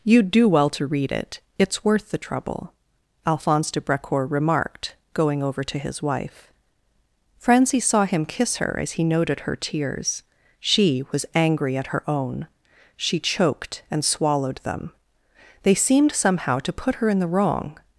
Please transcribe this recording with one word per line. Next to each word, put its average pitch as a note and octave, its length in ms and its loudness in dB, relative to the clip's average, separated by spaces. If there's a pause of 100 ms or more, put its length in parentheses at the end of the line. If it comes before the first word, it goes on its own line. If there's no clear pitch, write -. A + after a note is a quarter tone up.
"You'd G#3+ 280 6
do A3+ 180 6
well D3 220 4
to D3 160 -4
read C#3 240 -2
it - 300 -6 (180)
it's - 260 0
worth G#3+ 240 2
the - 80 -4
trouble," - 560 -8 (540)
Alphonse D#3 420 0
de - 100 -4
Brecourt C#3 520 -2
remarked, D3 640 -2 (180)
going D3 300 0
over C#3 200 -4
to - 140 -6
his C3+ 240 -8
wife. - 500 -6 (880)
Francie B3+ 420 4
saw G#3 260 2
him E3 200 0
kiss - 320 -4
her - 240 -4
as - 120 -6
he E3 120 -2
noted D#3+ 360 0
her C#3+ 160 -4
tears. - 680 -6 (340)
She C#3 540 2
was C#3+ 140 -2 (100)
angry D3+ 400 2
at C3+ 120 -6
her - 220 -4
own; C#3 380 -4 (480)
she - 240 -4
choked - 720 -2
and D3+ 100 -2
swallowed C#3 640 -2
them; - 300 -8 (720)
they G3 100 6
seemed C#4+ 400 4
somehow D#3+ 460 0
to F3+ 120 -6
put - 240 -4
her A3 140 0
in G3 100 2
the F3+ 80 0
wrong. F3 500 -2 (220)